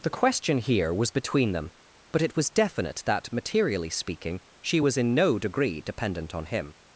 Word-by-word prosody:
The 165 Hz, -, -1 dB
question 165 Hz, -, +2 dB
here 110 Hz, -8 st, +1 dB
was 115 Hz, +5 st, +1 dB
between 135 Hz, -3 st, +1 dB
them, 80 Hz, -2 st, -5 dB, 0.4 s
but 160 Hz, -, +2 dB
it 160 Hz, -, -1 dB
was 155 Hz, -3 st, +2 dB
definite 220 Hz, -2 st, 0 dB
that, -, -, 0 dB
materially 100 Hz, -, 0 dB
speaking, 85 Hz, +2 st, -4 dB, 0.2 s
she 165 Hz, -2 st, +2 dB
was 140 Hz, -3 st, +3 dB
in 120 Hz, -2 st, +2 dB
no -, -, +5 dB
degree -, -, -1 dB
dependent 85 Hz, -5 st, -6 dB
on 80 Hz, -1 st, -6 dB
him. 75 Hz, 0 st, -5 dB
120 Hz, 180 wpm, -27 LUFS, -, 0.4 s, no